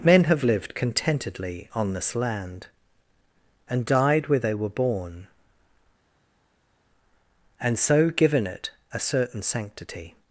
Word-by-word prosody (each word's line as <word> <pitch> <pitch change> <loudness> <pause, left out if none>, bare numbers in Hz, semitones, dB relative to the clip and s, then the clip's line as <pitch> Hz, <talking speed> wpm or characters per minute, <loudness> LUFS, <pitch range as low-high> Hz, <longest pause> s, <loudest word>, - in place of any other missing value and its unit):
Men 175 +2 +9
have 160 -4 +2
lived 115 -6 +1
contentedly 115 - -3
on 110 -4 -2
this 95 +4 -3
land 100 -7 -5 1.0
and 125 -1 -2
died 140 +4 +3
where 145 -3 +3
they 110 -3 -1
were 105 0 -3
born, 100 -6 -3 2.3
and 120 -2 0
so 155 +7 +5
given 155 - +3
it 90 - -8 0.2
a - - -4
certain 125 -4 -1
sanctity. 105 -1 -6
120 Hz, 115 wpm, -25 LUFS, 100-145 Hz, 2.3 s, Men